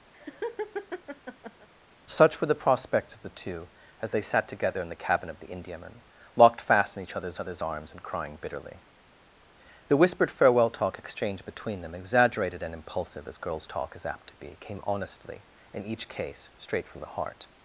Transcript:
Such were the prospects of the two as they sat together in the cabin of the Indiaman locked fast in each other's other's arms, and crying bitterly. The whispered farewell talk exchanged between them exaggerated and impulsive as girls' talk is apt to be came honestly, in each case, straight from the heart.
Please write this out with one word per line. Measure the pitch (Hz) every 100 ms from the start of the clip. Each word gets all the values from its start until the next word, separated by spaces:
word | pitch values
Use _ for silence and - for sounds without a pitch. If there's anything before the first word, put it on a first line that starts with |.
| _ - - - 466 466 427 403 392 359 - 277 - - 226 - 208 - - - -
Such | - 160 -
were | 160
the | 147
prospects | - 127 - 107 -
of | -
the | 95
two | - - 87 82 - - -
as | 110
they | 110
sat | 101 117 -
together | 104 98 92
in | 85
the |
cabin | 85 - 87 85
of | 76
the | 80
Indiaman | 90 85 82 85 - - - -
locked | - 117 -
fast | - 107 101 -
in |
each | 92
other's | 98 90 85
other's | 92 85
arms, | 80 76 78
and | -
crying | - 87 76 76
bitterly. | 78 73 - - - - - - - - - - - - -
The | 143
whispered | 180 - 165
farewell | - 135 120 117
talk | - 98 -
exchanged | - - 107 98
between | - - 113 98
them | 82
exaggerated | 87 92 123 123 113 92 87
and | 85
impulsive | 80 - 95 85 - 73
as | -
girls' | 90 78 -
talk | - 69 -
is |
apt | - 76 -
to |
be | - 71 -
came | - 101
honestly, | - 101 92 - - - - - -
in | -
each | 98 113 -
case, | - 78 71 -
straight | - - 95 -
from | -
the | 76 -
heart. | 82 - - -